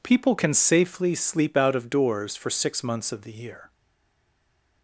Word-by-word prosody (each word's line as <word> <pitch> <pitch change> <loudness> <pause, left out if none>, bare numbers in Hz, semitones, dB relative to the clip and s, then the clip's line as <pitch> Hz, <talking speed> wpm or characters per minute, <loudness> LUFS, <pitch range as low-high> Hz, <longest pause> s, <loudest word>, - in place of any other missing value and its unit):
People 255 +1 +2
can 170 -6 -1
safely 180 +3 +3
sleep 155 -1 -2
out 135 -1 +3
of 120 -2 -6
doors 115 -7 -2
for - - -8
six - - -2
months 115 -3 -5
of 115 -4 -10
the 115 +2 -17
year. 115 +1 -16
135 Hz, 160 wpm, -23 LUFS, 115-170 Hz, -, safely